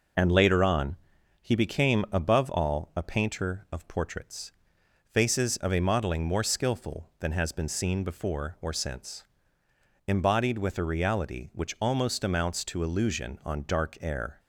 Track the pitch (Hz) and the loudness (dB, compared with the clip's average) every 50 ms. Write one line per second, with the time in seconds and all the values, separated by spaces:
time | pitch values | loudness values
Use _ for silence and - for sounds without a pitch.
0 | _ _ _ 95 92 87 87 95 98 98 92 92 95 95 90 73 71 71 90 - | _ _ _ 4 4 6 8 8 8 8 6 6 4 4 4 2 0 -2 -6 -10
1 | _ _ _ _ _ _ _ _ _ - 120 107 113 - - - 143 135 123 107 | _ _ _ _ _ _ _ _ _ 0 2 2 2 0 2 0 2 4 4 2
2 | - - - 92 78 90 110 131 135 127 80 85 80 73 73 73 80 _ _ 87 | 0 0 -2 -2 2 4 4 2 2 0 -2 0 0 0 0 -2 -4 _ _ -8
3 | 85 - - 110 107 107 - - 98 92 92 98 - _ - 85 - - - 87 | -6 -2 -2 -2 -2 -2 -2 -4 -4 -4 -4 -6 -10 _ -12 -12 -12 -6 -4 -4
4 | 82 - - - - _ - - - - _ _ _ _ _ _ _ _ _ _ | -4 -4 -6 -12 -12 _ -14 -16 -16 -16 _ _ _ _ _ _ _ _ _ _
5 | _ _ _ 113 113 120 - 131 123 117 - - - 92 95 87 90 92 104 120 | _ _ _ 2 2 2 2 0 0 0 -2 -2 0 0 2 2 2 2 2 2
6 | 110 92 82 80 82 82 87 107 110 - - - 131 127 127 - - 80 - - | 0 0 -2 0 0 0 0 0 0 -2 -2 0 0 -2 -2 -2 -6 -10 -10 -12
7 | 82 _ _ _ - 80 80 90 85 80 - - 80 73 - - 101 90 92 95 | -14 _ _ _ -4 -2 0 0 -2 -2 -2 -4 -4 -4 -4 -2 -2 0 0 0
8 | 95 92 90 - - 98 82 73 71 78 92 _ - 82 82 - - 76 62 62 | -2 -4 -6 -4 -4 -4 -4 -4 -6 -8 -10 _ -6 -6 -4 -4 -4 -6 -6 -8
9 | - - - - - _ _ _ _ _ _ _ _ _ _ _ _ _ _ _ | -12 -14 -16 -16 -18 _ _ _ _ _ _ _ _ _ _ _ _ _ _ _
10 | _ - 98 98 85 98 104 113 120 127 120 107 98 95 - - 87 80 82 82 | _ 0 2 4 4 4 4 4 2 2 0 0 -2 -2 0 -2 -2 0 0 0
11 | 87 98 110 104 78 - 62 62 64 - - - 82 - - _ 107 120 131 131 | 0 0 0 0 -2 -4 -6 -10 -12 -12 -6 -6 -6 -6 -4 _ -2 0 0 0
12 | 127 120 - - - 98 90 85 85 87 87 - - - - 87 82 82 85 95 | 0 -2 -2 -2 -2 0 0 0 0 0 -2 -4 -8 -6 -4 -2 -2 0 0 0
13 | 117 113 80 - 65 60 67 - - - 76 73 71 - 90 80 80 80 - - | 0 0 -2 -4 -6 -8 -10 -10 -8 -6 -6 -6 -4 -2 0 0 0 -2 -6 -8
14 | 85 82 73 64 57 62 - _ _ | -6 -6 -4 -4 -6 -8 -10 _ _